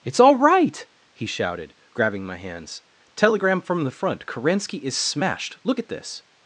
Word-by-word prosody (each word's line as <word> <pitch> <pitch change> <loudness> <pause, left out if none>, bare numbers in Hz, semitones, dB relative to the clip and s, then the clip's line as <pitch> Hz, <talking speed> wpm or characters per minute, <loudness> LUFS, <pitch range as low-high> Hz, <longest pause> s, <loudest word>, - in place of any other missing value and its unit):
"It's - - -6
all 270 +4 +10
right!" 340 - +3 0.3
he - - -9
shouted, - - -5
grabbing 110 -4 -2
my 95 -1 -10
hands. 85 -4 -13 0.3
"Telegram 195 -3 +3
from 175 -1 -3
the 135 - -2
front. 185 +7 -5
Kerensky 195 +6 -2
is 135 -1 -4
smashed! 160 +4 -2
Look 255 -1 -1
at 230 - -6
this!" - - -10
190 Hz, 165 wpm, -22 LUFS, -, 0.3 s, all